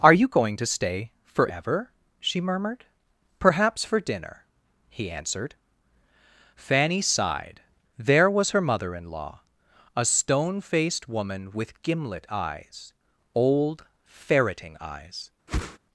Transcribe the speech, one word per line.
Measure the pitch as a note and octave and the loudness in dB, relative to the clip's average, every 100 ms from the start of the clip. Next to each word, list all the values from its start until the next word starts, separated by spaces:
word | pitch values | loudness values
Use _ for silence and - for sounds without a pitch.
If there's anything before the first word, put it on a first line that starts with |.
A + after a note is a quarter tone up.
"Are | D#3 | 8
you | E3+ C4 | 8 4
going | D3 A2 G#2 | 2 0 -2
to | |
stay | A#2 - F#2+ F#2 A2+ _ | -6 -2 -2 -4 -8 _
forever," | _ - - F2 A2+ E3+ B3 _ _ _ | _ 0 0 0 -4 -4 -6 _ _ _
she | - F3+ | -6 -4
murmured. | F3+ F#3 G#3 B3 _ _ _ _ _ _ | -4 -4 -6 -8 _ _ _ _ _ _
"Perhaps | F#3+ D#3+ A3 - | 4 4 0 0
for | - A3 | -2 -2
dinner," | - G2+ D#2 - _ _ _ _ _ | -2 -6 -8 -18 _ _ _ _ _
he | - G2 | -10 -8
answered. | D#2+ E2 F#2+ C3 - _ _ _ _ _ _ _ _ _ | -6 -6 -6 -8 -12 _ _ _ _ _ _ _ _ _
Fanny | _ - C#3 D3+ F#3 | _ 0 2 2 0
sighed. | F#3+ - F#2+ D2 E2 - _ _ _ - | 0 0 -2 -4 -8 -20 _ _ _ -4
There | A2+ C#3+ F#3 | 4 6 6
was | G3+ G3+ | 4 2
her | G#3 | 0
mother | E3 A2 F#2 | 0 -2 -4
in | F2 E2+ | -8 -10
law | D#2+ D2 - _ _ _ _ _ - | -10 -10 -14 _ _ _ _ _ -4
a | |
stone | A#2+ - - C3+ E3 G3 | 0 0 2 0 0 -4
faced | - E3 D#3+ - - | -2 0 0 -4 -6
woman | A2+ G2 G2 F#2+ | -6 -4 -6 -6
with | G#2 A2+ - | -6 -6 -6
gimlet | - E3 C3+ F2 - | -4 -4 -4 -8 -8
eyes. | G#2 E2 D2+ - - - _ _ _ _ | -6 -4 -8 -14 -20 -20 _ _ _ _
Old, | A#2 B2+ C#3+ D3+ D#3+ - _ | 2 4 4 0 -4 -16 _
ferreting | _ - - D3 A2+ F2+ E2 D#2 | _ -20 0 2 2 -4 -14 -14
eyes. | D#2+ D2 D#2+ - - _ _ - - - _ | -12 -12 -16 -18 -18 _ _ -6 -6 -16 _